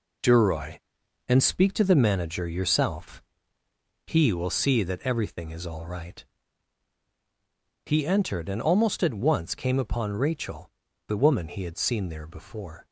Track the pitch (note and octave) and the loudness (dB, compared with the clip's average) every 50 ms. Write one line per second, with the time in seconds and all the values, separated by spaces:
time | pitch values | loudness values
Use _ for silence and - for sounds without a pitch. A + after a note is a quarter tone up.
0 | _ _ _ _ - A#2+ A#2+ A#2+ A2 G2 E2 D2+ C#2+ - - - _ _ _ _ | _ _ _ _ 4 6 6 6 6 4 2 0 -4 -8 -12 -16 _ _ _ _
1 | _ _ _ _ _ - B2 C3+ - - - - F#3 G3 - - G#3 F3+ F#3 D3 | _ _ _ _ _ 4 4 4 4 2 2 2 2 2 4 0 2 4 6 6
2 | A#2+ G#2+ G2 F#2 E2+ E2 - - F2 E2+ E2 F2+ F#2 - - - C#3 G#2 E2 - | 6 4 2 0 -2 -4 -4 -4 -4 -4 -2 -2 -2 0 0 0 0 -2 -4 -8
3 | - - - - _ _ _ _ _ _ _ _ _ _ _ _ _ _ _ _ | -12 -14 -18 -20 _ _ _ _ _ _ _ _ _ _ _ _ _ _ _ _
4 | _ - - D#3+ D#3 A#2+ F#2 E2+ E2+ F2+ - - - C#3+ C3+ A#2 F#2+ F2 F#2 - | _ 0 2 2 4 4 2 0 -2 -2 -2 -2 0 2 2 2 0 0 -4 -4
5 | - C3 B2 A#2 G#2+ - - - E2 D#2+ D#2 E2 E2+ E2+ D#2+ D#2+ E2 E2 F2 F2 | -2 -2 0 0 -2 -2 -4 -8 -8 -8 -8 -8 -8 -8 -8 -8 -8 -8 -8 -8
6 | E2+ F2 - - - _ _ _ _ _ _ _ _ _ _ _ _ _ _ _ | -8 -10 -14 -16 -20 _ _ _ _ _ _ _ _ _ _ _ _ _ _ _
7 | _ _ _ _ _ _ _ _ _ _ _ _ _ _ _ _ _ - D3+ D#3 | _ _ _ _ _ _ _ _ _ _ _ _ _ _ _ _ _ 0 0 0
8 | C#3 D#3 F#3+ G#3 F#3+ - G2 F2 E2 G2 G2 G#2+ - D#3 F3+ G#3 A3+ G#3+ - - | 2 2 0 0 0 0 -4 -4 -4 -4 -4 -2 0 2 2 4 2 0 0 0
9 | F#3 D#3 A#2+ G2 A2 D3+ D3+ F#2+ E2+ - - - - C3 B2+ C3+ B2+ - - A#2+ | 0 0 0 0 0 0 0 0 -2 -6 -10 -4 -2 0 0 0 0 0 -2 -2
10 | A2 G#2 G2+ G#2 C3 D#3 E3 - - - E2 D2 - _ _ _ _ _ _ _ | 0 -2 0 0 0 -2 -2 -4 -6 -8 -8 -10 -12 _ _ _ _ _ _ _
11 | _ - A2 G#2 B2+ D#3 D3 G2 E2+ D#2+ - G2+ F#2 F2 E2 - - - B2 G#2+ | _ -4 0 2 4 4 4 2 -2 -4 -6 -6 -6 -6 -6 -4 -4 -2 -2 -2
12 | F#2+ F2 D#2+ D#2 D#2 D#2+ E2 D2+ - - - G#2+ G2 E2 D#2 - - _ | -2 -4 -6 -8 -10 -10 -12 -16 -14 -12 -10 -10 -10 -10 -12 -16 -18 _